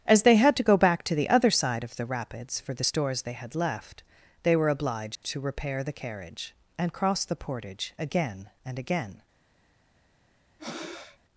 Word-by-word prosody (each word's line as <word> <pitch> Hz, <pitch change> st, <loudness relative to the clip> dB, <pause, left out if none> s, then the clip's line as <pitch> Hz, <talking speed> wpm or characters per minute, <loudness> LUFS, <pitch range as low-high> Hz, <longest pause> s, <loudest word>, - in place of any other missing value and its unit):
As 215 Hz, -1 st, +7 dB
they 240 Hz, -1 st, +10 dB
had 270 Hz, +6 st, +7 dB
to 255 Hz, -, 0 dB
go 210 Hz, -3 st, +7 dB
back 175 Hz, -3 st, +4 dB
to 170 Hz, -, -1 dB
the 145 Hz, -2 st, 0 dB
other 250 Hz, -2 st, +6 dB
side 120 Hz, -9 st, +2 dB
of 120 Hz, +1 st, -11 dB
the 120 Hz, -, -5 dB
rapids 120 Hz, 0 st, -6 dB
for 135 Hz, -, -8 dB
the 130 Hz, -, -8 dB
stores 130 Hz, -1 st, 0 dB
they 120 Hz, -, -8 dB
had 120 Hz, +1 st, -12 dB
left, 160 Hz, -, -5 dB, 0.4 s
they 170 Hz, 0 st, +5 dB
were 155 Hz, -2 st, +3 dB
obliged 120 Hz, -7 st, -4 dB
to 145 Hz, -, -4 dB
repair 140 Hz, -1 st, -5 dB
the 150 Hz, -, -6 dB
carriage 105 Hz, -12 st, -10 dB, 0.2 s
and 175 Hz, -1 st, -2 dB
cross 195 Hz, -1 st, 0 dB
the 175 Hz, -, -4 dB
portage 110 Hz, -10 st, -8 dB
again 135 Hz, -, -4 dB, 0.2 s
and 130 Hz, 0 st, -9 dB
again. 130 Hz, -, -5 dB
140 Hz, 175 wpm, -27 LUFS, 120-170 Hz, 0.4 s, they